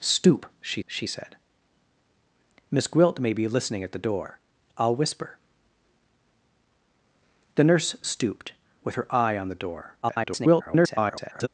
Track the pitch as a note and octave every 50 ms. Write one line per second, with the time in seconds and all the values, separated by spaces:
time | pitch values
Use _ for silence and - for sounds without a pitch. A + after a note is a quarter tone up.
0 | - - - - - F#3 C#3+ - - - _ _ - - - A2 G2 - - -
1 | A#2 G2+ - - - - - _ _ _ _ _ _ _ _ _ _ _ _ _
2 | _ _ _ _ _ _ _ _ _ _ _ - _ _ C#3 C3+ - - - D3+
3 | F3 E3+ - - B2+ A2+ G#2+ G#2+ A2 A2 A2+ C3 - - A#2 G2 F#2+ F2+ - F#2
4 | F#2 A2+ G#2 F#2 D#2 - - _ _ _ _ _ _ _ _ - A#2 A#2 A#2+ C3
5 | D3+ D#3 - _ D#3+ - - _ _ _ _ _ _ _ _ _ _ _ _ _
6 | _ _ _ _ _ _ _ _ _ _ _ _ _ _ _ _ _ _ _ _
7 | _ _ _ _ _ _ _ _ _ _ _ - D3 D#3 F3 D#3+ D#3+ - - -
8 | - - - - C3+ G#2 - - - - - _ _ _ _ _ _ - - B2+
9 | A#2 - - B2 A#2 A2 G#2+ G2+ F#2+ F#2 F2+ F2+ G2+ F2+ E2+ - - - - _
10 | - A#2 - A#2 A2+ - G2 - - D3+ E3+ E3 - - - D#3+ F3 - - A2
11 | G#2+ G2+ - - - - - - - -